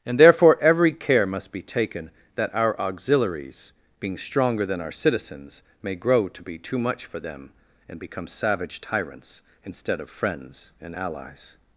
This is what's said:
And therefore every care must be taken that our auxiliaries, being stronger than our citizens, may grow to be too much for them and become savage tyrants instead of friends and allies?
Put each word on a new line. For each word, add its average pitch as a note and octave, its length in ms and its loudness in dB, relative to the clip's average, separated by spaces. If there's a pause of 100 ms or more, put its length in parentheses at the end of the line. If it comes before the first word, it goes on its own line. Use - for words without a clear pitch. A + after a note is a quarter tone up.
And B2 140 -2
therefore E3 420 10
every E3 300 6
care B2 340 2
must F#2+ 260 -6
be F#2+ 100 -8
taken F2 480 -4 (260)
that A2 180 -2
our A2+ 260 0
auxiliaries, F#2+ 920 -2 (260)
being F#2+ 180 -6
stronger A#2+ 480 0
than F#2 160 -4
our D#2 100 -8
citizens, D2 720 -4 (180)
may G2 140 -6
grow A2 320 2
to - 140 -14
be E2+ 160 -10
too B2 220 -6
much A#2+ 260 -4
for - 140 -10
them C#2+ 320 -10 (360)
and E2 120 -12
become F2 260 -10
savage F#2 540 -4
tyrants D2 600 -8 (220)
instead F#2+ 360 -6
of C#2+ 100 -12
friends C#2 720 -6
and E2+ 160 -12
allies? D2+ 640 -10 (180)